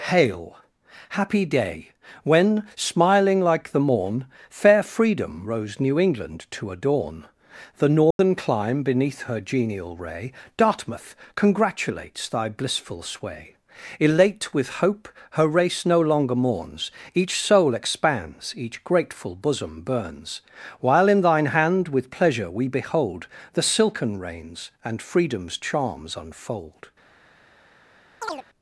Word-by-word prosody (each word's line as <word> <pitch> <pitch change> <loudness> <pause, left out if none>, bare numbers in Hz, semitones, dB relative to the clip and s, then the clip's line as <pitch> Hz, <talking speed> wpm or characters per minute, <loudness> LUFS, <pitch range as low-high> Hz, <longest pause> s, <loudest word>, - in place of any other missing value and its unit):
HAIL, - - +1 0.5
happy 200 0 0
day, 150 -5 -3 0.3
when, 205 +8 +4
smiling 195 +2 +4
like 170 -3 +1
the 145 - +1
morn, 125 -3 0 0.2
Fair 205 0 +6
Freedom 200 - -1
rose 105 -2 -6
New 135 +3 +1
England 115 - -1
to 105 -4 -9
adorn: 90 - -3 0.5
The 145 - +3
northern 160 +5 +4
clime 125 - -2
beneath 135 0 -1
her 120 -4 -5
genial 100 -5 -4
ray, 90 +9 -11 0.2
Dartmouth, 220 -2 0 0.2
congratulates 205 -1 0
thy 110 -1 -3
blissful 105 - -5
sway: - - -11 0.4
Elate 185 +7 +3
with 135 -4 -3
hope 200 +4 0 0.2
her 155 0 +3
race 175 +4 +1
no 170 -2 +4
longer 150 -5 +2
mourns, 125 -1 -3 0.2
Each 180 +1 +1
soul 190 - +5
expands, 115 - -2
each 115 -1 -10
grateful 170 - -2
bosom 90 - -4
burns, 120 +4 -6 0.4
While 180 +10 +5
in 200 -1 +6
thine 160 -4 +4
hand 165 +4 +2
with 130 -3 -2
pleasure 140 - 0
we 120 +9 -3
behold 125 - -3 0.2
The - - -1
silken 145 - +2
reins, 85 -2 -12
and 115 -2 -7
Freedom's 120 - -2
charms - - -4
unfold. - - -12
145 Hz, 120 wpm, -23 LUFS, 115-180 Hz, 0.5 s, Fair